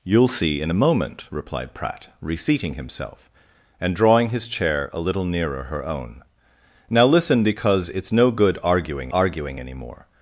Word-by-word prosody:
"You'll 115 +7 +4
see 80 - 0
in 80 +1 -3
a 85 - +1
moment," - - +1
replied 60 0 -9
Pratt, - - -9
reseating 85 - -2
himself, 65 0 -8 0.6
and 90 0 -2
drawing 115 +3 +5
his 120 -2 -3
chair 75 - -2
a - - -6
little 95 +2 -2
nearer 80 -7 -3
her - - -8
own. 75 -7 -9 0.7
"Now 115 +1 +6
listen 155 -4 +5
because 105 -4 +1
it's 95 0 -6
no 120 +3 +5
good 105 -6 +2
arguing 75 -7 -1
arguing 80 -8 -1
any 65 +1 -12
more. 60 -2 -15
90 Hz, 165 wpm, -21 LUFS, 75-115 Hz, 0.7 s, Now